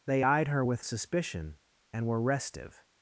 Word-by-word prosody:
They 135 -1 +3
eyed 145 +4 +5
her 140 -3 +1
with 125 -2 0
suspicion 100 - -3 0.3
and 115 +1 -3
were 115 0 0
restive. 135 +2 -2
125 Hz, 160 wpm, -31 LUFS, 115-140 Hz, 0.3 s, eyed